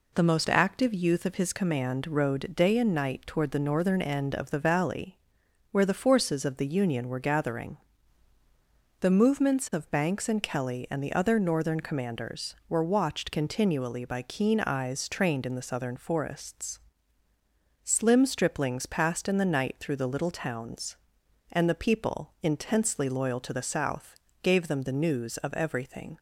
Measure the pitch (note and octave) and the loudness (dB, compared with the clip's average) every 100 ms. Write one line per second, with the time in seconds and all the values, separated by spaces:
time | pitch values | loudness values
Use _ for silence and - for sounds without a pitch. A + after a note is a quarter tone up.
0 | _ - E3+ D#3+ - - F#3 - B3+ G3 | _ 2 4 4 4 4 4 2 -2 2
1 | F3 E3+ F#3+ - F3 - F3+ D3 B2+ C3 | 2 2 0 -2 -2 0 0 0 0 -2
2 | D#3+ D3 C#3+ C3+ - D#3+ F#3 A3+ A#3 D#3+ | -2 0 2 0 -4 2 4 4 2 2
3 | C#3 C3 - - D3+ D3 C#3+ D3 F#3 F#3+ | -2 -4 -6 -2 0 0 0 2 2 0
4 | C#3+ C#3+ C#3 - - D3+ D#3+ F3 D#3+ - | 0 -2 -2 -4 -4 0 2 2 0 -4
5 | F#3+ _ _ _ _ _ _ G3+ G3 G3 | -10 _ _ _ _ _ _ 2 2 2
6 | B3+ C4 - C#3+ C#3+ C3 C#3 F3+ G3 B2 | 6 4 4 -2 -2 -2 -2 2 2 0
7 | B2 B2+ C#3+ D3+ C#3 A#2 - - _ _ | -2 -4 0 2 0 -6 -10 -14 _ _
8 | _ _ _ _ _ _ _ _ _ _ | _ _ _ _ _ _ _ _ _ _
9 | F#3 F#3+ B3 C#4 C#4 C4+ - E3+ - D3+ | 2 6 6 6 2 2 -2 -6 -2 0
10 | D3+ G3+ - G#3+ - D3+ C3 B2 - C#3 | 0 -2 -2 -4 -2 -4 -4 -6 -6 -6
11 | C#3+ - F#3 A3+ F3+ D#3+ D#3+ D#3+ - D3 | -2 0 2 2 2 0 0 -4 -4 -6
12 | A#2+ A#2 A2+ - - - _ E3 E3 G#3 | -4 -8 -10 -10 -12 -14 _ -2 0 0
13 | D#3 - - E3 D3+ - G#3 D3 B2 B2 | 0 -4 -6 -4 -2 0 2 2 -2 -6
14 | B2 B2 - - G#3 A3 - C3+ B2+ C3+ | -8 -8 -8 -4 0 0 0 -2 -4 -6
15 | - - F#3 C#3 C3 B2+ - B2 B2+ B2+ | -8 0 0 0 -4 -6 -6 -6 -6 -8
16 | - E3 C3+ - - - - - - _ | -4 -2 -2 -8 -14 -12 -12 -12 -18 _
17 | _ _ _ _ _ _ _ _ - - | _ _ _ _ _ _ _ _ -2 2
18 | A3 B3 C4 - E3+ - C3+ B2 - - | 6 6 6 4 0 2 -2 -2 -6 0
19 | E3 F3 - G3 F#3+ C#3+ C3 - - C#3 | 0 0 -2 0 2 2 0 -6 -6 -2
20 | B2+ C#3 E3+ - - A#2 A#2 - - - | -2 -2 -4 -4 -8 -8 -10 -12 -12 -14
21 | _ _ _ _ _ F3 E3+ E3 - A3 | _ _ _ _ _ 2 2 2 2 2
22 | - - D3+ _ E3+ D3 - A3 A3 - | 0 -6 -10 _ -2 -2 0 0 0 -2
23 | C3+ B2+ C3 B2 - C3 - D#3 C#3+ - | -2 0 -2 -2 -4 -6 -4 -2 -2 -4
24 | - - _ _ F#3 F#3 E3 C#3 C3 C3+ | -12 -20 _ _ 2 2 2 -2 0 0
25 | E3 C3 A2+ - D3 - D#3+ B2+ C3 - | 0 0 -4 -6 -6 -2 -2 -2 -6 -12
26 | - D#3+ | -14 -14